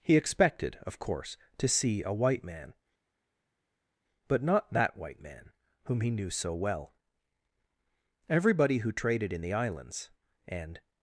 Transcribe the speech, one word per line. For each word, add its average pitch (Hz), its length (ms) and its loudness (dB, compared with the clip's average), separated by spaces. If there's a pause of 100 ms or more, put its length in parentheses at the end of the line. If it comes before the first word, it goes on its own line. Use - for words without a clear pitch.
He 160 160 6
expected, - 600 2 (100)
of - 100 -10
course, - 400 -6 (220)
to 135 80 0
see 113 340 0
a 98 120 -4
white 123 300 0
man, 82 300 -14 (1600)
but 127 140 2
not 175 300 2
that - 240 0
white 80 240 -12
man, 71 300 -18 (340)
whom 120 160 -2
he 120 100 2
knew 101 200 -2
so 85 240 -4
well. 87 400 -4 (1300)
Everybody 156 500 4
who 110 140 -2
traded 110 400 0
in 82 100 -4
the 87 140 -2
islands, 92 560 -6 (360)
and 82 340 -8 (220)